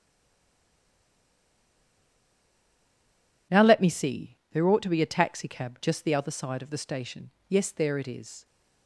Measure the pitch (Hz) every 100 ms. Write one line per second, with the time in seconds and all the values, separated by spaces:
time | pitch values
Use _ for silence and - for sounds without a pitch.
0 | _ _ _ _ _ _ _ _ _ _
1 | _ _ _ _ _ _ _ _ _ _
2 | _ _ _ _ _ _ _ _ _ _
3 | _ _ _ _ _ 185 220 214 180 -
4 | 147 117 - _ _ 156 175 208 190 165
5 | 156 - 170 - - - 123 123 - 156
6 | - 143 143 - 135 131 131 147 - 135
7 | 120 - 127 _ _ 190 196 - 151 143
8 | 131 120 110 - _ _ _ _